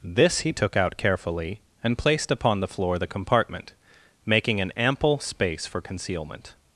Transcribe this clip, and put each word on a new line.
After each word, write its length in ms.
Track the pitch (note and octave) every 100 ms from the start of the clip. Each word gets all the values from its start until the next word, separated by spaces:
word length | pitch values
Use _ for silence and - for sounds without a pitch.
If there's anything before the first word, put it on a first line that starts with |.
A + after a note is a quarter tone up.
This 360 | F#2 F#2 E3+ -
he 140 | D#3
took 220 | - G#2
out 220 | G2+ F2+ -
carefully 640 | G#2 F#2 - E2+ E2 G#2 _ _
and 140 | A#2 A#2+
placed 340 | D3+ D3+ -
upon 280 | C#3 B2+ G2+
the 80 | F#2+
floor 300 | - F2+ F2+
the 100 | F2
compartment, 680 | G2+ F#2 A#2+ - E2+ - _ _ - _ _
making 340 | - A2 - G#2
an 120 | F#2
ample 440 | - B2 C#3 D3+ C#3+
space 480 | - - F#2+ D#2 -
for 140 | F2+
concealment. 760 | - F#2 - F2 D2+ - - - _